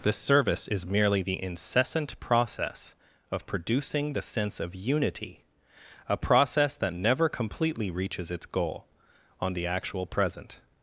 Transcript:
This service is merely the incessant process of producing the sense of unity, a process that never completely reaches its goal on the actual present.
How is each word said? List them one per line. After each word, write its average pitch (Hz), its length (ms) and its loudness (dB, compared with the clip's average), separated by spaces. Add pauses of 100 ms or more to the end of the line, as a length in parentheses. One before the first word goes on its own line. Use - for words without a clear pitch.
This 107 140 2
service 123 500 4
is 95 200 -2
merely 101 360 2
the 92 200 -2
incessant 131 800 -2
process - 720 0 (380)
of 95 140 -4
producing 143 640 -2
the - 100 -4
sense - 380 -2
of 87 120 -4
unity, 107 720 -2 (640)
a 101 100 2
process 139 600 4
that 92 160 -2
never 127 360 2
completely 120 640 -2
reaches 90 400 -4
its 87 160 -6
goal - 400 -2 (540)
on 92 140 0
the 85 120 0
actual 92 400 -2
present. - 540 -2 (220)